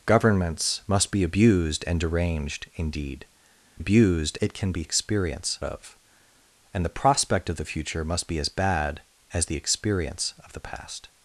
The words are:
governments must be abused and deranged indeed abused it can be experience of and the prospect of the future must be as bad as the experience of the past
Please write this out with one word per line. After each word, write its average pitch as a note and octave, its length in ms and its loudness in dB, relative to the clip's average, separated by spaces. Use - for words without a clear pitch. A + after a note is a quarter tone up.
governments G2 800 2
must G2 240 2
be G2 120 2
abused F2+ 640 4
and E2+ 140 0
deranged E2 760 -2
indeed D2 500 -6
abused F2 640 4
it G#2 140 -2
can G2 180 -2
be F2 120 -4
experience - 840 -2
of - 340 -10
and F2+ 120 -2
the E2+ 60 0
prospect - 600 2
of E2 60 -4
the D#2 80 -6
future D#2 400 -6
must E2 240 -4
be E2 100 -2
as C#2+ 100 -2
bad D#2 540 -2
as F2 140 -2
the D#2+ 100 -4
experience - 760 -4
of - 80 -20
the - 80 -12
past - 480 -14